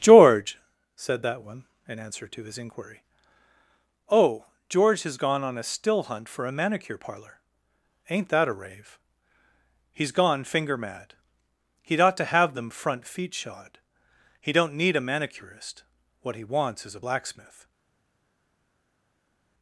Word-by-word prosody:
"George?" 165 - +10 0.4
said 125 - -4
that 120 -1 -5
one, 115 +5 -18 0.2
in 115 -1 -12
answer 110 -2 -12
to 115 - -14
his 110 +2 -13
inquiry. 115 -2 -15 1.0
"Oh, - - +4 0.2
George 215 +4 +4
has 155 -7 -7
gone 140 -1 -1
on 130 -3 -6
a 115 - -8
still 215 -5 -1
hunt 110 +1 -11
for - - -7
a 130 - -7
manicure 190 +6 -4
parlor. - - -17 0.7
Ain't 180 +1 -3
that 160 0 +3
a - - -3
rave? 95 +1 -19 0.9
He's 150 -4 -4
gone 150 -7 +2
finger 150 -3 -2
mad. 100 -4 -13 0.7
He'd 165 0 -2
ought 185 +1 +6
to - - -4
have 170 -3 +4
them 120 -2 -9
front 125 -1 -6
feet 180 -2 -9
shod. 100 -4 -11 0.6
He 150 - -3
don't 165 -3 +2
need 180 +1 +2
a 150 - +2
manicurist; 140 +3 -7 0.4
what 120 -3 -8
he 115 - -13
wants 130 -3 -4
is - - -14
a - - -17
blacksmith." - - -8
140 Hz, 145 wpm, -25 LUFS, 115-170 Hz, 1.0 s, George